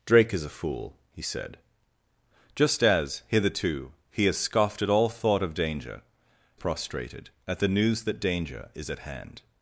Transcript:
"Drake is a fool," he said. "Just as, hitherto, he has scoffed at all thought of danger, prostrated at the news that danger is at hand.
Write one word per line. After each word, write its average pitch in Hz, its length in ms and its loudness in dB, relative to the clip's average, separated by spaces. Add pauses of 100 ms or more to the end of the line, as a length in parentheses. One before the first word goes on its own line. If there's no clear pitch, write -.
"Drake 113 280 6
is 82 100 -2
a 73 60 -8
fool," 62 480 -8 (140)
he 80 100 -16
said. - 360 -8 (960)
"Just 147 280 2
as, 85 440 2
hitherto, 87 680 0 (180)
he 104 140 0
has 92 120 2
scoffed - 440 0
at 101 80 -2
all 110 200 4
thought 104 320 0
of 85 120 -4
danger, 73 480 -4 (540)
prostrated - 760 -8 (160)
at 92 120 -4
the 98 100 2
news 107 360 2
that - 160 -4
danger 85 540 -4
is 76 140 -10
at 76 120 -8
hand. 53 420 -14 (180)